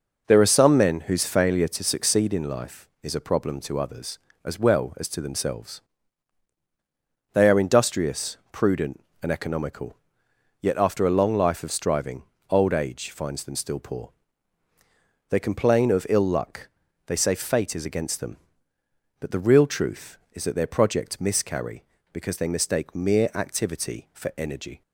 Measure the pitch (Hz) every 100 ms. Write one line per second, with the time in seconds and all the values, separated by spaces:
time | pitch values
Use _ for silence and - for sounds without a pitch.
0 | _ _ - 107 104 - 139 143 95 82
1 | - 90 - 95 90 90 82 - 90 -
2 | - 107 107 98 73 64 60 - _ _
3 | 73 73 - 85 76 69 - 69 69 -
4 | - - _ _ - 85 113 87 64 -
5 | - - 71 71 73 58 58 - _ _
6 | _ _ _ _ _ _ _ _ _ _
7 | _ _ _ 101 104 101 95 120 - -
8 | 78 - - - _ - 104 90 73 -
9 | _ _ 82 80 82 80 76 - 60 -
10 | _ _ _ _ _ _ 98 - 98 -
11 | 92 92 101 107 90 82 82 - 90 76
12 | 65 64 - _ _ 98 95 85 69 62
13 | - - 73 71 - 69 - 69 - 64
14 | 57 _ _ _ _ _ _ _ _ _
15 | _ _ _ 98 - 98 120 117 123 92
16 | - 104 95 87 - - - _ _ _
17 | - 87 - 92 - 123 101 85 78 85
18 | 80 - 62 53 _ _ _ _ _ _
19 | _ _ - 92 104 139 143 - 69 -
20 | - - _ - - 78 82 - 107 85
21 | - - 95 101 - 73 60 57 _ _
22 | _ 85 101 90 85 85 - 85 76 87
23 | 92 104 113 101 - - 101 82 - 58
24 | - - - - 78 69 - 65 _